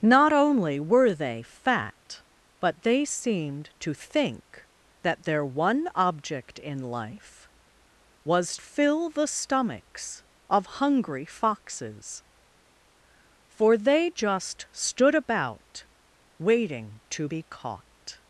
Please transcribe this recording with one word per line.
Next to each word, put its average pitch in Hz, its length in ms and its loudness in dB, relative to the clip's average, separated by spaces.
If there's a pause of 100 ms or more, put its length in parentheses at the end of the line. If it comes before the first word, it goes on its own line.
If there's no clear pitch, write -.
Not 269 320 6
only 262 460 2
were 214 340 4
they 127 300 -6
fat, - 760 -4 (380)
but 165 220 -2
they 254 240 2
seemed 151 640 -6 (120)
to 156 120 -4
think - 720 -6 (380)
that - 220 -2
their 151 200 0
one 190 480 -2
object 160 640 -4
in 139 220 -8
life 120 680 -10 (760)
was 175 340 0
fill 302 540 0
the 294 180 -2
stomachs - 960 -6 (240)
of - 320 0
hungry 220 460 0
foxes, - 960 -6 (1200)
for 220 300 4
they 285 340 2
just - 600 -4
stood - 440 2
about 175 680 -4 (560)
waiting 151 680 -2
to 151 180 -6
be 160 240 -8
caught. - 680 -12 (100)